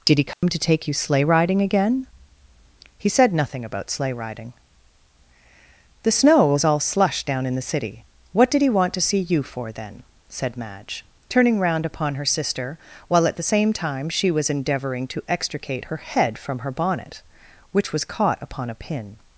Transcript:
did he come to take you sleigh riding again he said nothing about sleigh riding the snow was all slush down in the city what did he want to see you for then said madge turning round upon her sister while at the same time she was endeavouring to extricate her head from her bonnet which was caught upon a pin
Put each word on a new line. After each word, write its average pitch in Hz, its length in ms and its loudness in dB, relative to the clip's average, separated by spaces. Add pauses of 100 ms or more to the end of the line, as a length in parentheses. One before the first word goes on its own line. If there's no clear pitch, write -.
did 147 140 6
he 143 60 4
come - 260 -2
to 165 100 -4
take - 280 2
you 147 60 -2
sleigh 139 300 0
riding 170 380 4
again 214 460 2 (920)
he - 120 0
said 240 240 4
nothing 135 300 -2
about 101 260 -8
sleigh 135 240 -2
riding 113 400 -10 (1500)
the 226 80 4
snow 269 360 6
was 143 180 2
all 151 140 4
slush - 440 0
down 131 220 -2
in 127 100 -2
the 131 60 -2
city 117 440 -6 (280)
what 240 180 4
did 277 100 4
he 277 80 4
want 185 260 2
to 180 60 -4
see 196 180 0
you 170 220 2
for 120 300 -8
then 107 320 -14 (260)
said 123 280 -6
madge 107 480 -10 (240)
turning 240 300 4
round 165 260 0
upon 151 300 -2
her 143 100 -6
sister 139 520 -4 (300)
while 170 180 4
at - 120 0
the 165 60 -6
same 214 280 2
time 147 380 -4
she 190 200 0
was 151 200 0
endeavouring 135 580 -2
to - 220 -8
extricate - 560 -4
her 160 140 -8
head 127 420 -2
from 131 220 -6
her 127 100 -6
bonnet 160 520 -4 (480)
which - 220 0
was 151 100 -2
caught 185 380 0
upon 127 300 -8
a 113 40 -8
pin 110 440 -10 (180)